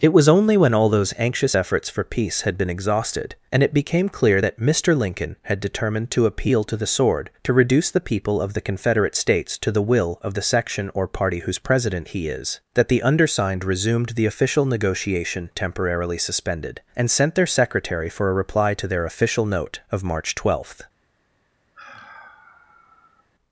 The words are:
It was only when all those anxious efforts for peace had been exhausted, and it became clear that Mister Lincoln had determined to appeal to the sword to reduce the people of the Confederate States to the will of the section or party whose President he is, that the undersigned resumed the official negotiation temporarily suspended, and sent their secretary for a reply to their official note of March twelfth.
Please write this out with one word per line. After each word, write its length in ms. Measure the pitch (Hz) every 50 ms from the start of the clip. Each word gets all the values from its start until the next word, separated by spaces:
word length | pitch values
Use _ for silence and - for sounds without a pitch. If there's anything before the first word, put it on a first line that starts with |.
It 120 | - 160 170
was 140 | 175 143
only 300 | 151 160 196 214 214 214
when 160 | 202 175 123 113
all 160 | 107 110 107
those 240 | 107 104 98 - - -
anxious 360 | 117 123 123 - - - -
efforts 360 | 95 90 - 98 82 - -
for 160 | - - 98
peace 360 | _ - - 107 87 - -
had 160 | - 104 95
been 120 | 95 95 90
exhausted, 680 | 87 92 95 104 104 107 113 - - - - - - _ _ _
and 100 | - 131
it 120 | 139 - -
became 340 | 147 143 - - 170 190
clear 340 | 202 - - 131 110 98 98
that 200 | 104 98 - -
Mister 360 | 113 135 160 - - 180 160
Lincoln 420 | 139 110 95 92 - 82 80 85 _ _
had 140 | - 104 98
determined 520 | 104 98 - - 117 107 107 110 113 120
to 160 | - 123 117
appeal 360 | 107 - - - 110 123 110 107
to 120 | - -
the 80 | 107 110
sword 460 | - - - 135 113 87 71 67 - _ _ _
to 80 | - 123
reduce 360 | 131 123 123 127 147 - -
the 180 | - 175 -
people 320 | - 117 98 _ 104 104 98
of 140 | 87 98 104
the 80 | 104
Confederate 540 | - - 101 - - 123 110 110 101 - -
States 420 | - - - 107 85 78 - -
to 140 | - - 117
the 100 | 98 107
will 380 | 104 107 123 117 90 85 87 -
of 140 | - 101 95
the 80 | 101 -
section 480 | - - 117 - - - - 98 95 -
or 140 | 98 95
party 320 | 87 - - 98 95 87 87
whose 180 | - - 90
President 520 | - _ - 131 135 120 110 92 87 80 -
he 200 | - 98 82 76
is, 320 | 65 65 58 - - - _ _ _
that 140 | 123 120 -
the 120 | 127 117
undersigned 640 | - 127 151 160 165 147 - - 101 95 95 92 92
resumed 480 | 95 95 92 98 110 117 117 120 117 117
the 140 | 113 110
official 400 | 107 - - 139 127 - 151 139
negotiation 840 | 131 123 107 107 98 92 - - 101 95 87 82 - - 92 85 87 _
temporarily 640 | - 104 87 85 - 95 87 87 85 87 87 87 82
suspended, 640 | - - - - _ 98 87 80 71 60 - - _ _ _
and 140 | - 120 117
sent 240 | - - 139 156 -
their 140 | 147 -
secretary 640 | - - - 123 - - 101 - - 92 82 80 82
for 180 | - - 104 95
a 60 | 95
reply 400 | 98 92 - - 107 104 104 104
to 120 | - -
their 160 | 90 95 87 85
official 440 | 80 - - 113 110 - 123 110
note 320 | 104 98 87 73 - - - _ _
of 120 | - 98 95
March 320 | 90 82 80 - - -
twelfth. 480 | - - 107 87 65 - - - - - _ _ _ _ _ _ _ _ _ _ _ _ _ _ _ _ _ _ - - - - - - - - - - - - - - - _ _ _ _ _ _ _ _ _ _ _ _ _ _ _ _ _ _ _ _